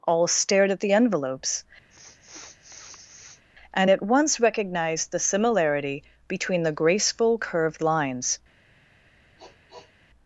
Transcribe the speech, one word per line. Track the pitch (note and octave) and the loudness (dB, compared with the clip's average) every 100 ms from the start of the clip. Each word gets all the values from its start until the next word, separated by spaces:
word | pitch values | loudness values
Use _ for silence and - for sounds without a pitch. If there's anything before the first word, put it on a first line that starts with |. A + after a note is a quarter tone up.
| - | 0
All | E3+ | 2
stared | E3+ - - G3 G3 | 2 0 2 2 2
at | F#3+ | 0
the | G#3 | 2
envelopes, | G3+ B3 E3+ C3 C3 - - - - _ - - - - - - - - - - - - - - - _ - - | 2 2 0 -4 -6 -6 -6 -10 -20 _ -20 -20 -20 -20 -20 -20 -20 -20 -20 -20 -20 -20 -20 -20 -20 _ -20 -6
and | - F#3+ | 0 4
at | F#3+ | 2
once | G3+ C4 D4+ - | 4 2 2 2
recognized | A3+ A3 G3 F3 E3 D#3+ - | 0 0 -4 -4 -2 -4 -4
the | E3+ | -4
similarity | - G3 A#3 G#3 D#3 D3 C#3 C#3 - _ _ | -2 0 2 2 2 0 -4 -8 -12 _ _
between | F#3+ - F3+ | -8 -2 0
the | D#3+ | 0
graceful | D3+ D#3+ G#3 - - A3+ A3+ | 2 2 2 0 0 0 0
curved | - E3+ D#3+ - | -2 -2 -2 0
lines. | D#3+ D#3+ C#3 B2+ - - _ _ _ _ _ _ _ _ _ _ - _ _ - - _ _ _ | 0 0 -2 -4 -6 -8 _ _ _ _ _ _ _ _ _ _ -20 _ _ -20 -20 _ _ _